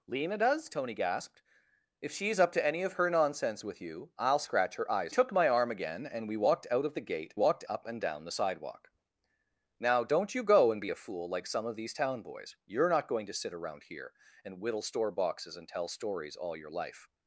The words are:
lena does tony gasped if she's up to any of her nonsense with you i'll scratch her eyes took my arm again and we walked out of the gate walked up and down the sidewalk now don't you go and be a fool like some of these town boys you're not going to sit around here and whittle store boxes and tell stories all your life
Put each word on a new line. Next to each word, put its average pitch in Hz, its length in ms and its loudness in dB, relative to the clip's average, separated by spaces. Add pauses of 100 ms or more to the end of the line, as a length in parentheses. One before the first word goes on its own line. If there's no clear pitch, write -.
lena 151 300 -2
does 277 300 2
tony 131 260 -4
gasped 95 480 -2 (600)
if 147 100 -6
she's 208 280 -2
up 175 140 8
to - 120 2
any 156 160 0
of 185 120 -4
her 175 160 0
nonsense 143 540 0
with 101 160 -8
you 85 380 -10
i'll 135 220 2
scratch 92 360 2
her - 140 -2
eyes 98 240 0
took 247 220 2
my 180 160 4
arm 120 240 4
again 90 340 -6
and 113 220 -6
we 107 100 -4
walked 110 340 4
out 127 140 2
of 151 100 -4
the 151 60 -2
gate 85 340 -6
walked 107 340 4
up - 200 -4
and 113 120 -8
down 80 260 -4
the 85 60 -8
sidewalk 82 600 -4 (880)
now 120 240 4
don't 175 320 0
you 247 80 -2
go 185 280 8
and 107 80 -2
be 92 120 -4
a 85 60 -2
fool 87 340 -8
like 92 160 -2
some 110 200 -4
of 117 100 -6
these 110 180 -8
town 131 280 -2
boys 65 440 -14
you're 147 240 0
not 156 180 2
going 110 200 0
to 92 60 -10
sit 90 200 -6
around 80 300 -10
here 65 280 -12 (320)
and 95 160 -12
whittle 107 220 -2
store 110 300 -2
boxes 85 440 -2
and 85 140 -14
tell 87 180 -4
stories 85 480 -6
all 85 200 -6
your 78 160 -12
life 78 360 -8 (200)